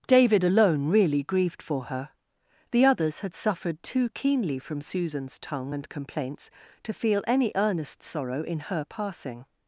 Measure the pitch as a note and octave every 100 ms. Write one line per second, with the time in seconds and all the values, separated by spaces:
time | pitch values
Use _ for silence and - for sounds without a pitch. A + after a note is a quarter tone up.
0 | - B3+ B3 G3+ F3+ G3 G3+ D3+ C#3+ G#3
1 | F3 C#3+ C#3 F#3 F3+ - - C#3 A#2+ C3
2 | C3+ _ _ _ _ _ _ A#3+ C4+ A#3+
3 | D#3 - G3 - E3 - F3 D#3+ - B3+
4 | B3 - C#4 C#4 F#3 C3 - D3 - F#3
5 | F3 C#3+ C3+ - - C#3 C3 C#3+ C#3 C#3
6 | C#3 - C3 D3+ - _ - _ - -
7 | A3+ G3+ - C4 B3 - G#3+ F3 D3 -
8 | - D#3 B2+ C3 D#3+ D#3+ - F3 C#3+ -
9 | G3+ - C#3+ A#2+ A#2 _